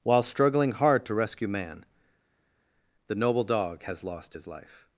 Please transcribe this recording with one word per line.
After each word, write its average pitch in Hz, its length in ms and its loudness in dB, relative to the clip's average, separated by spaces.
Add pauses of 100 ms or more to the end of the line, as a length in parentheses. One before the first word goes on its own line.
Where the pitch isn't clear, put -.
While 120 200 4
struggling 139 480 2
hard 135 340 2
to 110 80 -6
rescue 107 340 -2
man, 95 380 -8 (1200)
The 107 60 -4
noble 117 300 0
dog 95 400 -2
has 90 200 -10
lost 87 320 -12
his 80 160 -16
life. 80 400 -18 (120)